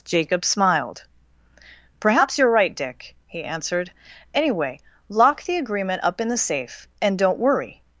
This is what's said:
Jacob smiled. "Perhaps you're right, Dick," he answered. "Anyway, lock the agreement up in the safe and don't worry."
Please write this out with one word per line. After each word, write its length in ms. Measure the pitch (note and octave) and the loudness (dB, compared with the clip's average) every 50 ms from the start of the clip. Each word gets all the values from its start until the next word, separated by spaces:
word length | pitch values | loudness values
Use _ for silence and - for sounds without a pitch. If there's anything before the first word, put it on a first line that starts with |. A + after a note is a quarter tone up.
| _ | _
Jacob 400 | - F3+ E3+ D#3+ - F#3 F3+ - | -2 -2 -2 0 0 -2 -2 -2
smiled. 600 | - - G#3 G3 F#3 E3+ D3+ B2+ G#2+ - - - _ _ _ _ _ _ _ _ _ _ - - - - - _ _ _ _ | -4 0 2 2 2 2 2 -2 -4 -10 -16 -20 _ _ _ _ _ _ _ _ _ _ -20 -20 -20 -20 -20 _ _ _ _
"Perhaps 380 | - G#3+ A3 D4 - - - | 0 2 4 4 2 2 2
you're 120 | - C4+ A#3+ | 2 2 4
right, 260 | A3+ A3 G3 D#3 B2+ | 4 4 2 2 0
Dick," 400 | - C#3+ B2+ B2 - - - - _ _ | -6 -8 -8 -8 -14 -20 -20 -20 _ _
he 160 | _ - E3+ - | _ -14 -12 -10
answered. 480 | - D#3+ D#3+ - - F#3 F3 F3+ F3+ _ _ _ - - - - _ - | -8 -8 -8 -6 -4 -4 -4 -4 -6 _ _ _ -20 -20 -20 -20 _ -2
"Anyway, 460 | C#4 D#4 D4+ G#3+ E3+ D3 C3 C3 - _ - _ _ _ _ | 0 0 0 0 -2 -2 -4 -6 -12 _ -20 _ _ _ _
lock 340 | G3+ A3 A#3 C#4 D4 - - | 4 4 6 6 4 0 -6
the 140 | - F4 | -4 -4
agreement 460 | F4 C#4 A3 G#3 G3+ F#3+ F#3 F#3 - - | -4 -2 -4 -4 -4 -2 -2 -4 0 -2
up 160 | F3 F3+ - | -2 -2 -2
in 80 | A3+ | -4
the 100 | A3+ A#3+ | -4 -2
safe 500 | A#3 - - D#3 C#3+ - - - - - _ _ _ | -4 -2 -4 -4 -6 -6 -10 -16 -20 -20 _ _ _
and 180 | - G3+ F#3+ F3+ | -2 -2 2 2
don't 180 | G3 F#3 F#3 | 2 2 2
worry." 440 | - A3 C4+ C4+ F3+ B2+ G#2 - _ _ _ _ _ | 2 2 2 2 0 -2 -8 -14 _ _ _ _ _